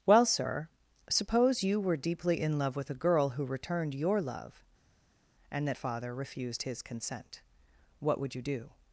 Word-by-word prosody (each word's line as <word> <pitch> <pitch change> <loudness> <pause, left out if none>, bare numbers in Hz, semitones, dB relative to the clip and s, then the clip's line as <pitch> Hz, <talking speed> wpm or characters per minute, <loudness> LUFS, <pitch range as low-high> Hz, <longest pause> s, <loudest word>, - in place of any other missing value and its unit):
"Well, 220 +5 +10
sir, 165 -9 +1 0.4
suppose 235 +2 +4
you 200 +2 +2
were 185 -5 +1
deeply 170 +3 0
in 155 -1 +1
love 135 -2 0
with 140 +1 -5
a 145 - -4
girl 150 0 +4
who 140 +2 -4
returned 150 +4 -3
your 175 +10 +2
love, 190 - -8 0.9
and 145 0 -2
that 135 -3 -2
father 120 -1 -5
refused 125 -2 -5
his 125 -2 -6
consent. 115 -3 -8 0.6
What 150 -1 +1
would 135 -2 -5
you 125 - -6
do?" 135 -3 -5
145 Hz, 170 wpm, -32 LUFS, 135-175 Hz, 0.9 s, Well